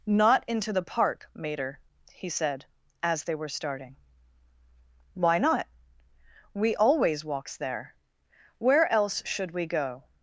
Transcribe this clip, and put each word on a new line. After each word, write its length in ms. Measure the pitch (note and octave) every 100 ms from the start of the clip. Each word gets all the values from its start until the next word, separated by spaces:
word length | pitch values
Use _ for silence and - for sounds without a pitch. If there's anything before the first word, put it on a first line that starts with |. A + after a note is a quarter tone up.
| -
Not 360 | G#3 G#3+ C4 -
into 260 | A3+ G#3+
the 80 | F#3+
Park, 480 | F3+ - F#3 - -
Mater," 440 | - D#3 D3+ C3 C#3+ _ _ _
he 180 | - F3+
said, 360 | - D3+ C3+ - _ _ _
as 200 | E3+ D#3+
they 120 | -
were 140 | D#3 D3+
starting." 460 | - D3+ C3+ C3 C3+ _ _ _ _ _ _ _ _ _ _ _
Why 240 | F3+ E3+ E3+
not? 280 | C4+ D#3 - _ _ _ _ _ - - _
We 240 | G3+ A3 G#3+
always 480 | A3 D#4 F#3+ D3+
walks 320 | D3+ C#3 - -
there. 380 | C3+ A#2 C3+ _ _ _ _ _ _ _
Where 280 | A#3+ C#4+ E4
else 300 | A3 G#3 -
should 260 | - - F#3
we 160 | F3 E3
go 380 | D#3+ C3+ B2+ _ _